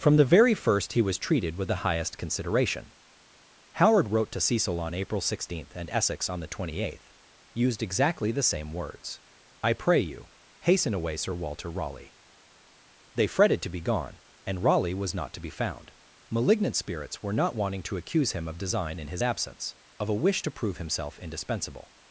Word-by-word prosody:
From 150 -1 +7
the 145 -4 +6
very 225 +6 +9
first 100 - +1
he 120 - +4
was 95 -4 0
treated 85 0 0
with 95 -1 -3
the 100 -3 -2
highest 80 -4 0
consideration. - - -1 0.8
Howard 210 - +6
wrote 110 -1 +1
to - - -4
Cecil 110 -7 +2
on 85 0 -4
April 95 0 -3
sixteenth 85 -3 -3
and 85 -3 -8
Essex - - +2
on 90 -1 -5
the 80 - -8
twenty - - -6
eighth - - -6 0.4
used 120 -2 +1
exactly 115 - +1
the 140 - -1
same 75 - +2
words 85 0 -8 0.4
'I - - +3
pray - - +4
you, - - -6 0.3
hasten 170 - +4
away 80 -4 -3
Sir 95 +3 -2
Walter 85 0 -7
Raleigh.' 80 -7 -8 1.0
They - - +3
fretted - - +5
to - - -4
be 90 +1 -6
gone, 85 - -3 0.2
and 95 -2 -4
Raleigh 90 0 +4
was 95 -2 -2
not - - -6
to - - -9
be - - -9
found; - - -5 0.4
malignant 200 - +3
spirits 80 -6 -4
were 100 +1 -3
not - - +1
wanting 100 -3 -2
to 105 -1 -4
accuse 140 - +1
him 80 -2 -5
of 80 +1 -8
design 90 -3 -2
in 75 -3 -9
his 90 +8 -3
absence, 120 -1 -2 0.2
of 105 - -3
a 105 - +1
wish 190 - +2
to 155 - -2
prove 100 -6 -4
himself 80 -3 -4
indispensable. - - -6
95 Hz, 185 wpm, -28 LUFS, 85-120 Hz, 1.0 s, very